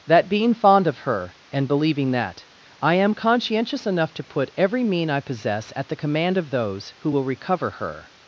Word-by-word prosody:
that 170 +4 +6
being 215 +4 +3
fond 195 -5 +6
of 155 - -1
her 90 -2 -4
and 140 0 -1
believing 145 -1 +1
that, 120 -3 -3 0.4
I 160 +5 +4
am 200 +3 +4
conscientious 230 +3 0
enough 170 -6 0
to - - -8
put 140 -4 -4
every 200 +9 +2
mean 175 -8 0
I 140 -1 +1
possess 110 -5 -5
at 135 +3 -6
the 155 - -4
command 160 +5 0
of 165 -7 -2
those 105 -6 -4
who 155 - -2
will 140 -2 +1
recover 135 +8 -2
her?" - - -10
160 Hz, 195 wpm, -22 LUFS, 135-195 Hz, 0.4 s, that